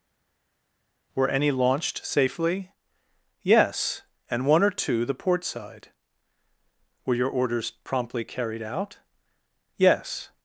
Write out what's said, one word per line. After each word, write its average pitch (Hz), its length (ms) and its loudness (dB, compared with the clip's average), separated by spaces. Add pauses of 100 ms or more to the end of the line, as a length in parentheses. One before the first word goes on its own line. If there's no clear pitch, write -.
(1160)
"Were 131 140 2
any 143 220 2
launched 131 540 0
safely?" 165 680 0 (720)
"Yes, 175 580 2 (280)
and 123 180 -2
one 160 160 6
or 202 80 2
two 120 340 0
the 127 100 -2
port 180 300 -2
side." 107 440 -12 (1160)
"Were 127 100 2
your 123 140 0
orders 120 420 -2
promptly 120 540 -6
carried 113 380 -6
out?" 135 340 -6 (800)
"Yes." - 540 2 (140)